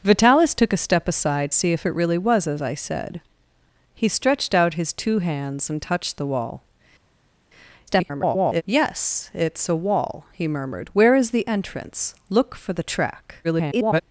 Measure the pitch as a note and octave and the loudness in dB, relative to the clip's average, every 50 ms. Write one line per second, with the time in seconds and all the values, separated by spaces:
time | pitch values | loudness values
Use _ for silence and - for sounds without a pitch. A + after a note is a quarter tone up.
0 | - F#3+ G#3 - A3 A#3+ C4 D#4 E4+ D4 - - A#3 - G3+ F3 - - F3+ E3+ | 6 4 4 6 8 6 8 6 4 4 4 0 2 2 2 -4 0 2 0 2
1 | - - E3 - - D3+ C#3+ C#3+ C#3+ C#3+ - - - F3 E3+ D#3+ - F3+ - E3 | 2 -2 -4 -2 -2 -2 -2 -2 -2 -2 -2 0 0 0 0 0 -2 -2 -2 0
2 | E3+ E3+ E3+ F3 F#3 A3+ A#3+ G#3 E3 D#3+ D3 D3 D3 B2+ D#3 - - - D#3 - | 0 0 0 0 2 2 2 2 2 -2 -4 -4 -4 -6 -6 -6 -6 -6 -6 -6
3 | - - - E3+ _ _ _ _ _ _ _ _ _ _ _ _ _ _ _ - | -6 -8 -10 -14 _ _ _ _ _ _ _ _ _ _ _ _ _ _ _ -2
4 | A3+ G#3 - - - B3+ C#4+ - - - - F3+ E3+ F3 D#3 E3 E3 - - - | -2 -2 -2 0 2 0 0 0 0 0 2 4 4 2 0 -2 -6 -6 -6 -4
5 | - A3 A3 G#3+ F3 F3 D3+ C#3 C#3 C#3 C#3 C#3 - - D3+ D3+ - - F3+ F3+ | -2 0 0 0 0 0 -2 -2 -4 -6 -6 -6 -6 -6 -6 -6 -4 -4 -4 -4
6 | - - - - D3 C#3 C3+ B2+ A#2 A#2 - - _ _ _ _ _ _ _ _ | -4 -8 -8 -6 -4 -4 -2 -4 -4 -6 -10 -14 _ _ _ _ _ _ _ _
7 | _ _ _ _ _ _ _ _ _ _ _ - - - - _ _ - - F#3+ | _ _ _ _ _ _ _ _ _ _ _ -20 -20 -20 -20 _ _ 0 0 0
8 | F3+ - C#3+ C#3 F#3+ D#3+ A#2 F#3 F#3 C#3+ - E3 - - A3 D4 D4+ - - - | 2 0 -4 -2 0 0 2 2 0 2 0 0 -2 0 0 2 2 0 -2 -6
9 | - - - - - - - E3+ E3+ D#3+ - - - - E3+ D#3+ F3 G3+ G#3 D#3+ | -6 -6 -6 -8 -10 -10 -4 -2 -2 -2 -2 -6 -4 -2 -2 -2 0 0 0 0
10 | A#2+ - - - - _ _ - E3+ D#3 D3+ C#3+ C3+ C3+ A#2+ F2+ - - - G3 | -2 -4 -8 -12 -16 _ _ -6 -4 -4 -2 -4 -6 -6 -8 -10 -10 -2 2 4
11 | G#3+ A#3+ C4 C4+ B3 A3+ - A#3 - - A3 G3 - - - - - - - - | 6 6 6 4 2 2 0 -2 0 0 -2 -2 -4 -6 -10 -12 -12 -12 -10 -10
12 | - - - _ _ _ F#3+ A3+ C4+ - - - - - F#3 E3+ E3 - - - | -10 -10 -10 _ _ _ 0 0 2 0 -8 -12 -8 -6 -6 -6 -6 -4 -2 -2
13 | D3+ - - - _ - - - _ E3 D#3+ E3 D#3+ D3 - A#3+ G#3+ A3 G3+ - | -2 -4 -4 -12 _ -20 -20 -6 _ -2 0 0 -2 0 -2 0 0 2 2 0
14 | _ _ | _ _